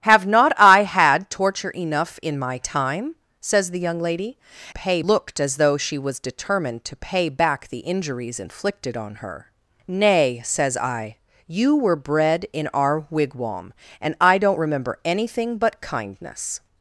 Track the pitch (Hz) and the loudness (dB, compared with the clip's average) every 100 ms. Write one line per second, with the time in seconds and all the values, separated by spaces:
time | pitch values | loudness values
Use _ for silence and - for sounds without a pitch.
0 | 220 220 190 220 285 - 202 190 196 185 | 6 4 6 4 4 8 10 10 6 4
1 | 156 147 196 - 190 190 190 - 165 147 | 4 4 0 -2 -2 -2 -8 -6 -2 -2
2 | 170 - 160 147 127 127 - 147 131 160 | -2 -6 -6 -4 -4 -6 -4 -2 -2 -2
3 | 277 330 _ _ - 208 180 180 175 170 | -6 -12 _ _ 0 0 0 -4 -4 -2
4 | 170 170 214 - _ - - - 190 175 | -2 -4 -6 -10 _ -20 -18 -6 -2 0
5 | 170 214 - - 143 135 147 143 - 143 | 2 0 0 -4 -4 2 2 2 -4 -4
6 | 139 131 123 - - 202 143 117 - - | -6 -6 -10 -12 -4 -2 -2 -8 -12 -14
7 | - 185 165 135 165 143 - 123 - 190 | -4 -2 -2 2 0 0 -6 -12 -6 -6
8 | 156 123 120 120 90 - 202 196 131 117 | -4 -8 -8 -10 -12 -6 -6 -4 -8 -8
9 | 104 107 101 73 - _ _ _ - 185 | -10 -12 -12 -12 -16 _ _ _ -8 2
10 | 208 180 135 120 113 - 139 120 127 120 | 4 4 2 0 -8 -2 -2 -2 -4 -4
11 | 110 - _ _ - 170 262 294 226 160 | -8 -14 _ _ -10 0 2 2 2 0
12 | 135 151 156 170 - 151 156 143 139 156 | 0 2 2 0 -4 -6 -4 0 0 0
13 | 151 156 143 123 113 92 90 _ - - | -2 -2 -2 -2 -8 -8 -12 _ -20 -6
14 | - - 180 190 202 196 156 143 123 - | -6 2 2 4 2 0 -2 -2 -4 -6
15 | 165 185 226 - 233 226 226 - - 127 | -4 -2 -4 -4 -6 -2 -2 -2 -8 -8
16 | 101 95 87 - - - _ _ | -8 -12 -16 -12 -12 -12 _ _